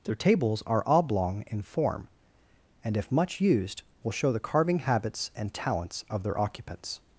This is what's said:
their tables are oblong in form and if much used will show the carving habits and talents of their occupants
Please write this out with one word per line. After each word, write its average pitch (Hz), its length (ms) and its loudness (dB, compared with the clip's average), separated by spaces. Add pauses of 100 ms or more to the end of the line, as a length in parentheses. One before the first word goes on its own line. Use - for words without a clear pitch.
their 113 120 -2
tables 127 500 2
are 110 200 2
oblong 104 600 2
in 107 140 -4
form - 480 -2 (760)
and 110 140 0
if 101 140 -2
much 170 300 0
used 120 420 2 (200)
will 113 80 -2
show 139 200 0
the 113 80 0
carving 165 400 2
habits 117 560 0
and 107 180 -6
talents 87 560 -4
of 104 140 -4
their 101 160 -2
occupants - 640 -6 (160)